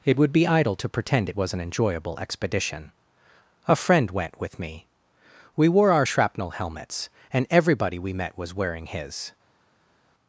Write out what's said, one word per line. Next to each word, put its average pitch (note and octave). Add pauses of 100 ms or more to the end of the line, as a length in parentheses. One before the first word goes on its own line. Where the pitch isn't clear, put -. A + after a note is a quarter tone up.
It C3
would C#3+
be D#3+
idle D#3
to A2+
pretend A2+
it F2
was F#2+
an F#2
enjoyable F2
expedition. E2+ (720)
A E3+
friend C#3+
went F2
with -
me; E2 (720)
we D#3
wore G3
our D3
shrapnel G2+
helmets, - (220)
and B2+
everybody B2+
we F#2+
met F2+
was F2
wearing E2+
his. - (960)